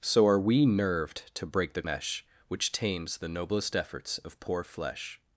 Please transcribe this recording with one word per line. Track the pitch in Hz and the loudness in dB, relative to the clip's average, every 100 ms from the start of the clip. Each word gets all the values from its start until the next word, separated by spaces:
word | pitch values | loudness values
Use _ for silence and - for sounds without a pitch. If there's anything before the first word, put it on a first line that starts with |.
So | - 117 | 4 6
are | 104 101 | 6 6
we | 101 127 | 4 6
nerved | 143 101 98 85 76 - - | 6 4 2 0 -4 -8 -14
to | - | -10
break | 82 95 87 | -4 -2 -2
the | - | -4
mesh | 80 71 - - _ _ _ | -4 -6 -6 -10 _ _ _
Which | 92 - | -4 -4
tames | - 110 90 80 - | -2 -2 -2 -6 -6
the | 82 | -6
noblest | 85 87 104 - | -4 -2 -2 0
efforts | 92 78 71 - - | -4 -4 -10 -8 -10
of | - - | -10 -12
poor | - 90 | -4 -4
flesh. | 87 - 73 - - - _ | -4 -8 -8 -8 -14 -14 _